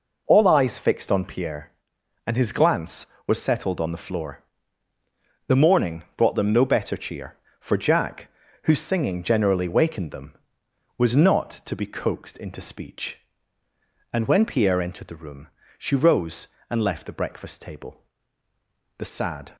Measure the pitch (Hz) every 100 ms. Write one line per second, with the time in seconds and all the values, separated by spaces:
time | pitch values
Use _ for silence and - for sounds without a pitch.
0 | _ _ - 208 202 151 131 - 117 107
1 | - 98 92 - 82 73 - _ _ _
2 | _ _ - 113 123 - 165 113 82 -
3 | - _ - 110 - 120 98 90 82 82
4 | - 90 76 69 _ _ _ _ _ _
5 | _ _ _ _ - 131 156 185 92 82
6 | - - 117 107 101 110 131 120 - 90
7 | - 73 65 _ _ _ - 101 - 165
8 | 90 - - _ _ _ - 151 - 185
9 | 120 90 92 110 104 92 90 104 160 -
10 | 80 69 69 _ _ _ _ _ _ -
11 | 120 127 180 110 - - - 98 101 -
12 | 110 90 - - 98 92 - - 80 -
13 | - - _ _ _ _ _ _ _ _
14 | _ 120 113 175 220 131 101 92 90 -
15 | - 80 78 69 73 _ _ _ - 135
16 | 160 127 82 - - _ _ 117 104 87
17 | - 82 90 - - - - 76 65 -
18 | _ _ _ _ _ _ _ _ _ _
19 | - - 92 73 71